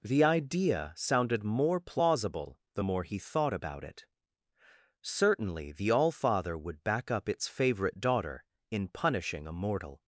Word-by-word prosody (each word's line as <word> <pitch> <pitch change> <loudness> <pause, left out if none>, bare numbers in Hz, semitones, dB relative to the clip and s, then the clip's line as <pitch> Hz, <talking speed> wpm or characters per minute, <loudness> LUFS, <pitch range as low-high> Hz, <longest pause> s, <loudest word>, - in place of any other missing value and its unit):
The 135 +8 +4
idea 155 - +2
sounded 120 0 +2
more 140 +12 +2
plausible 120 - 0 0.2
the 100 - -2
more 95 -2 -1
he 100 +2 -6
thought 150 +9 0
about 70 -4 -7
it. - - -14 1.0
"Certainly 90 - +1
the 100 +8 0
All 155 +7 +5
Father 90 - 0
would 80 -1 -10
back - - -1
up - - -2
its - - -1
favorite 125 -8 0
Daughter 110 - 0 0.3
in 100 -3 -2
punishing 75 -3 -1
a 80 - -10
mortal." 90 -5 -5
105 Hz, 145 wpm, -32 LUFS, 85-140 Hz, 1.0 s, All